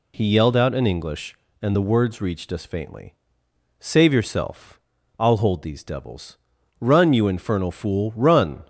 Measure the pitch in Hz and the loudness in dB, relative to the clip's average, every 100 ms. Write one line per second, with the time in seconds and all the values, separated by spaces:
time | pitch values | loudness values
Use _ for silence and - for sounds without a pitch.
0 | _ - 107 107 117 120 127 123 120 87 | _ -4 2 4 4 4 2 2 0 0
1 | 80 76 - _ _ _ 104 101 98 117 | -4 -10 -12 _ _ _ -2 -2 0 0
2 | 120 107 95 82 - 87 - 87 71 - | 0 -2 -6 -6 -8 -10 -8 -10 -10 -16
3 | 50 _ _ _ _ _ _ _ - 156 | -20 _ _ _ _ _ _ _ 0 4
4 | 160 131 - 95 65 - - _ _ _ | 4 4 0 -4 -6 -10 -20 _ _ _
5 | _ - 113 113 107 87 80 71 - 71 | _ -2 0 2 0 -2 -8 -12 -12 -12
6 | 62 64 - _ _ _ _ _ 120 151 | -12 -18 -20 _ _ _ _ _ 2 4
7 | 175 123 104 90 - 104 90 - 107 98 | 4 4 2 0 -4 -2 -4 -6 -4 -2
8 | 107 110 143 165 85 64 | -4 0 2 4 2 -6